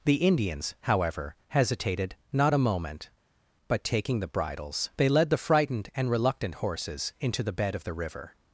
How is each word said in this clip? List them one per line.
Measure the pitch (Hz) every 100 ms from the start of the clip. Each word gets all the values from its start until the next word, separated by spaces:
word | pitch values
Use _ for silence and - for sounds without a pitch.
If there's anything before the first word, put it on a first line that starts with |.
The | -
Indians, | 143 180 165 98 73 - -
however, | - 101 85 78 71 - _
hesitated | 147 123 120 101 92 95 - _
not | 139 147
a | 147
moment, | 123 92 80 76 - _ _ _ _ _ _
but | 117
taking | - 113 - 120
the | 90
bridles, | 95 78 71 73 - - -
they | 135
led | 147 160
the | 151
frightened | - 156 151 120 -
and | - 127
reluctant | 117 123 - 98 80
horses | 104 85 - 76 - _
into | 127 110
the | 104
bed | 90 101 92
of |
the | -
river. | 82 80 - - _ _